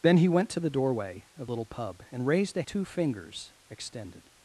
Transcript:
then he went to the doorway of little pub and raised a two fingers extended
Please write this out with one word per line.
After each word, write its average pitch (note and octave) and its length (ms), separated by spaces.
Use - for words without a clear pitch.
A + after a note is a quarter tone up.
then F3 160
he E3+ 100
went F3 220
to - 100
the E3 100
doorway A#2 560
of C3 100
little A#2 200
pub G2+ 460
and B2 140
raised F#3 320
a E3+ 80
two G3 200
fingers B2+ 680
extended F#2 640